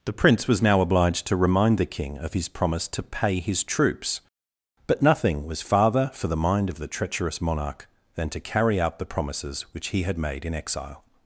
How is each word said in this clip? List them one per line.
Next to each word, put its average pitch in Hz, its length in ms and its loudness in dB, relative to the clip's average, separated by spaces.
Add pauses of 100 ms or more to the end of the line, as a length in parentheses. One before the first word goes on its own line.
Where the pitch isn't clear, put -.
The 107 80 -2
prince - 340 4
was 98 160 4
now 101 180 6
obliged 87 460 4
to 104 80 2
remind 95 420 4
the 92 80 2
king 71 320 -8
of 76 160 -8
his 90 160 -2
promise 85 380 -2
to - 160 -8
pay 95 360 -2
his 90 240 -2
troops; - 580 -2 (680)
but - 140 0
nothing 101 440 2
was 80 160 -8
farther 110 520 2
for - 140 -6
the 80 80 0
mind 92 340 0
of 76 100 -10
the 76 80 -8
treacherous - 520 -4
monarch 78 480 -4 (280)
than 80 160 -4
to 87 80 -8
carry 107 420 0
out 82 160 -2
the - 80 -8
promises 71 560 -6 (120)
which - 160 -10
he 98 140 -2
had 87 140 -4
made 71 260 -4
in 82 120 -4
exile. 69 480 -8 (220)